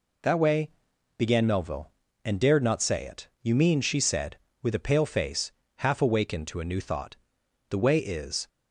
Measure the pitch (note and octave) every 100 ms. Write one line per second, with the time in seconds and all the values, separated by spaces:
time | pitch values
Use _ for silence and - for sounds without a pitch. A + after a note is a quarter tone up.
0 | _ _ C3+ E3 D#3 D3+ D#3 _ _ _
1 | _ - A2+ A#2 A2+ G2+ D2+ D2 - _
2 | _ _ - G2 C3 D3+ A#2+ G#2 - E2
3 | B1+ - - _ A#2 A#2+ E3+ D3+ B2 D3
4 | - D2+ C#2+ - _ _ A#2+ G#2+ - C#3+
5 | D3+ G#2 C#2+ - - _ _ _ C3 C#3
6 | C3 A2 G#2 D#2+ D#2 F2 E2 F#2+ - D2
7 | - - _ _ _ _ _ G2 A#2+ D#3
8 | - E2 C#2 - - _ _